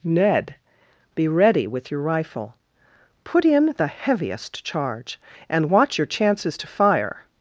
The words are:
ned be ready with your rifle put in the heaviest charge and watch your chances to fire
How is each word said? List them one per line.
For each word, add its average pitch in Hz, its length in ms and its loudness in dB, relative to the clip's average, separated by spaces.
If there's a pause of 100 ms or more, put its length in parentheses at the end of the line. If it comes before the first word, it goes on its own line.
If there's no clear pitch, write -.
ned 165 520 2 (600)
be 160 120 0
ready 165 400 4
with 127 240 -8
your 147 100 -4
rifle 151 540 -4 (680)
put 349 220 0
in 302 320 4
the 156 100 0
heaviest 147 760 -6
charge 123 560 -6 (280)
and 160 240 0
watch 220 280 4
your 151 80 0
chances 208 520 -2
to - 100 -14
fire 175 600 0 (140)